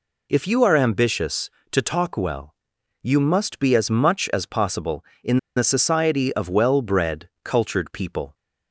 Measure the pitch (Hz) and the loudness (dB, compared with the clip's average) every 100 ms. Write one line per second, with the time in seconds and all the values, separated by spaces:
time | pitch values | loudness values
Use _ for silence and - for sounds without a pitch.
0 | _ _ _ 139 180 240 233 151 123 101 | _ _ _ -2 0 2 4 4 2 2
1 | 120 - 78 - - _ _ - - 170 | 0 0 -4 -6 -10 _ _ -2 -2 -4
2 | 175 - 90 69 71 _ _ _ _ _ | -2 -2 -4 -6 -12 _ _ _ _ _
3 | 117 143 143 180 214 - 135 117 107 113 | 0 2 4 2 -2 -2 2 2 2 2
4 | 151 190 - 101 - 113 98 - 80 73 | 2 0 -2 -4 -4 -2 -2 -2 -4 -6
5 | _ _ - 127 _ - 120 131 - 160 | _ _ -2 -2 _ -2 0 0 0 0
6 | 160 143 131 - 90 98 120 139 110 95 | 0 0 -2 -4 0 2 2 0 2 0
7 | 82 78 - _ - 123 110 98 78 - | 0 -4 -12 _ -2 0 0 -2 -4 -8
8 | 90 87 71 _ _ _ _ | -6 -6 -8 _ _ _ _